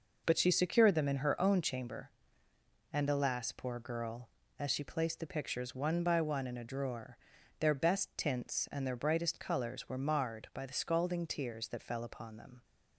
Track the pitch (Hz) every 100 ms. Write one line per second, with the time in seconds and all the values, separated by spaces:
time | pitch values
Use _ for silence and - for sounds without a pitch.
0 | _ _ - 165 180 - 175 - 220 160
1 | 143 139 147 - 196 190 - 127 120 117
2 | - _ _ _ _ _ _ _ _ 147
3 | 143 143 139 123 - - 127 120 117 117
4 | 117 117 123 _ _ - 143 - 135 -
5 | 165 - 156 160 - - 123 127 147 170
6 | 170 170 156 143 127 123 120 135 135 117
7 | 110 - - - - _ 156 143 165 190
8 | - - 151 123 - - - 143 135 123
9 | 147 160 165 - - 156 117 113 - 131
10 | 139 151 123 113 - - 135 - - 165
11 | 175 175 165 - 127 113 - 117 - 120
12 | 117 - 117 110 127 127 _ _ _